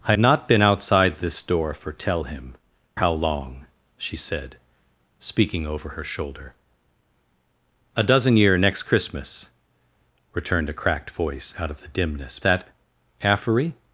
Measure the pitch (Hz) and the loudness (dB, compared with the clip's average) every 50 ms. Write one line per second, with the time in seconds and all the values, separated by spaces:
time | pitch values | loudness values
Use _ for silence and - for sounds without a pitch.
0 | _ - 107 104 113 127 147 151 - - 123 107 104 104 101 98 - - 104 95 | _ 2 4 4 6 4 4 2 4 2 4 6 6 4 4 2 2 2 4 4
1 | 95 92 80 - 90 85 - - - - 90 82 80 78 73 - - - 73 - | 4 4 2 -2 -4 -4 -4 -6 -2 -2 -2 0 0 -4 -6 -8 -10 -12 -12 -6
2 | - 101 90 82 76 67 73 67 62 65 65 - _ _ _ _ _ _ _ - | -4 -2 -2 -2 -4 -6 -10 -12 -12 -16 -18 -20 _ _ _ _ _ _ _ 0
3 | 92 87 82 80 82 80 76 71 69 65 64 67 69 _ _ _ _ _ _ _ | 0 0 2 0 0 -2 -2 -2 -6 -10 -14 -16 -20 _ _ _ _ _ _ _
4 | - - - - - - - 73 67 65 - _ _ _ _ _ _ _ _ _ | -12 -10 -8 -8 -6 -6 -6 -6 -8 -12 -18 _ _ _ _ _ _ _ _ _
5 | _ _ _ _ - - - - 104 80 - 85 80 76 76 76 - - - 80 | _ _ _ _ -12 -4 0 0 0 0 0 -6 -4 -4 -6 -8 -8 -10 -12 -10
6 | 76 - - - 78 71 65 67 69 67 _ _ _ _ _ _ _ _ _ _ | -10 -10 -8 -6 -8 -8 -8 -14 -16 -18 _ _ _ _ _ _ _ _ _ _
7 | _ _ _ _ _ _ _ _ _ _ _ _ _ _ _ _ _ _ _ 113 | _ _ _ _ _ _ _ _ _ _ _ _ _ _ _ _ _ _ _ -2
8 | 107 98 127 135 113 131 117 110 104 101 92 90 95 98 92 - - - 120 107 | 2 4 4 4 4 4 6 6 6 6 4 4 4 2 2 0 0 2 2 2
9 | - - - 71 71 - - - - _ _ _ _ _ _ _ _ _ _ _ | 2 -2 -8 -10 -10 -10 -12 -12 -14 _ _ _ _ _ _ _ _ _ _ _
10 | _ _ _ _ _ _ _ 90 85 - 92 85 78 73 73 - - 92 80 73 | _ _ _ _ _ _ _ -6 -2 0 0 0 0 -2 -6 -2 0 0 0 0
11 | - - - - 85 76 69 67 - - - - 85 78 76 - - - - 95 | -6 -12 -6 -4 -4 -4 -4 -6 -10 -12 -8 -6 -6 -6 -6 -10 -14 -8 -4 -4
12 | 90 78 73 71 69 65 - - - 95 92 92 - - _ _ _ _ _ _ | -2 -2 -4 -8 -10 -12 -14 -2 2 2 2 2 -2 -12 _ _ _ _ _ _
13 | _ _ _ _ - 101 101 101 - 120 110 117 151 170 - _ _ _ | _ _ _ _ 2 2 2 2 2 0 2 2 0 -2 -6 _ _ _